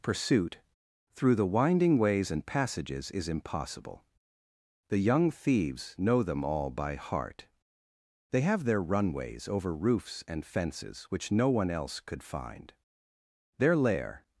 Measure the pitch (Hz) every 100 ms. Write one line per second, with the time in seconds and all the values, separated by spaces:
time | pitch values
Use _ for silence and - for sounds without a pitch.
0 | - - - 127 85 - _ _ _ _
1 | _ - 131 113 95 104 147 180 175 139
2 | 107 101 95 78 - 143 127 - 69 69
3 | 69 95 82 80 - 82 64 - - 50
4 | _ _ _ _ _ _ _ _ _ 101
5 | 98 139 170 - - 123 76 64 - -
6 | 98 123 90 71 69 76 69 65 73 71
7 | - 85 58 - - _ _ _ _ _
8 | _ _ _ 127 160 214 123 107 85 101
9 | 98 69 62 57 - 101 90 80 104 113
10 | - - - 80 - - 85 - 50 50
11 | - 92 - 104 131 120 92 82 69 -
12 | - 73 - 73 60 52 - _ _ _
13 | _ _ _ _ _ - 139 170 127 82
14 | 53 53 _ _